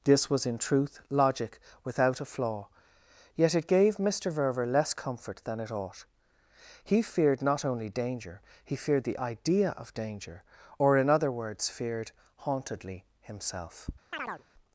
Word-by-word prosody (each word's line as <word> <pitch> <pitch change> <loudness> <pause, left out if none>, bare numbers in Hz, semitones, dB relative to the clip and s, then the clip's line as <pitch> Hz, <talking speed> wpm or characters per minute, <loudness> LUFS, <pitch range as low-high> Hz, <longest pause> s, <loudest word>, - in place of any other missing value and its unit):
This 140 0 +6
was 135 -2 +2
in 120 -1 -2
truth 140 +3 +1
logic 135 -5 +2 0.2
without 130 0 +2
a 145 - -6
flaw, 115 -7 -5 0.7
yet 165 +1 +5
it 165 -2 +1
gave 200 +3 +6
Mister 200 -1 0
Verver 135 -5 0
less 140 +5 +3
comfort 125 -3 -8
than 115 0 -5
it 110 -1 -6
ought. 100 -5 -7 0.8
He 215 +3 +3
feared 145 - +2
not 140 +1 +2
only 120 -6 -2
danger 115 -5 -6 0.2
he 140 - -4
feared 140 -1 +1
the - - -4
idea 160 - +1
of 115 - -14
danger, 110 -3 -9 0.4
or 140 -1 +6
in 135 +1 +4
other 150 -2 +5
words 110 -4 -2
feared, 115 -2 -6 0.3
hauntedly, 95 -10 -6 0.2
himself. 95 -4 -7
130 Hz, 145 wpm, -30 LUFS, 115-145 Hz, 0.8 s, This